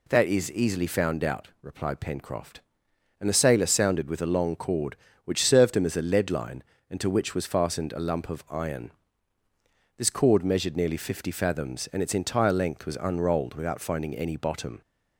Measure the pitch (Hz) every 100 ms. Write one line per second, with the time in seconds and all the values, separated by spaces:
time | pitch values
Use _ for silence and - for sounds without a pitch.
0 | _ 127 90 98 80 78 117 92 87 -
1 | 82 80 80 67 - _ 76 - 76 71
2 | - 71 - 58 - - _ _ _ _
3 | _ _ 101 98 135 117 87 - 101 87
4 | 71 80 85 87 85 82 - 85 71 -
5 | _ _ - - - 131 123 107 87 85
6 | 85 98 98 82 58 65 - _ _ 92
7 | 98 101 - 92 - 95 85 - 78 -
8 | 85 85 82 80 - 78 82 67 57 _
9 | _ _ _ _ _ _ _ _ _ -
10 | 117 - 135 104 92 95 92 78 85 80
11 | - 92 92 - 90 80 67 64 - 95
12 | 90 98 90 117 110 92 90 71 - 78
13 | 92 87 87 85 62 67 82 - - 82
14 | 78 60 82 78 80 78 69 57 _ _
15 | _